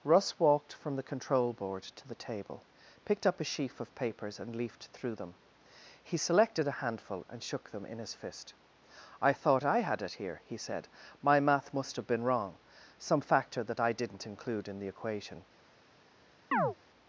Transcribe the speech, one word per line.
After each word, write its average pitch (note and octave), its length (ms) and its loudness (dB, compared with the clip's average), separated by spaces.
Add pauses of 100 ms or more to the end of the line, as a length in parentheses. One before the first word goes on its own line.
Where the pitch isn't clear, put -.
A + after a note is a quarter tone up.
Russ E3 360 4
walked D3 340 4
from C#3+ 220 -6
the C3+ 80 -4
control B2+ 500 2
board F#2+ 300 -4
to - 240 -18
the A#2+ 80 -10
table, - 500 -10 (400)
picked G#3 220 0
up F3+ 120 0
a E3 40 -2
sheaf - 360 -4
of A#2 140 -8
papers A2 460 -6
and A2+ 160 -8
leafed A#2 320 -6
through - 280 -6
them. F2+ 220 -10 (640)
He - 140 -4
selected E3+ 520 2
a C3 120 -4
handful G#2+ 480 -6
and A2+ 160 -12
shook - 280 -8
them G2+ 120 -8
in A2+ 160 -10
his A2 140 -10
fist. - 400 -12 (680)
"I C#3 140 4
thought C#3 320 4
I F#3 140 4
had C#3 220 0
it F#2+ 120 -6
here," F2+ 320 -6
he A#2+ 100 -8
said. G2 320 -8 (340)
"My C#3+ 200 6
math C#3+ 320 2
must C#3 240 -4
have A#2 100 -6
been A#2 160 2
wrong, A2+ 360 0 (380)
some D#3 220 2
factor C3+ 420 2
that A2 200 -4
I A#2 100 4
didn't G#2+ 340 -4
include G#2 440 -6
in G2 100 -8
the G2 80 -6
equation." G2+ 560 -8 (1700)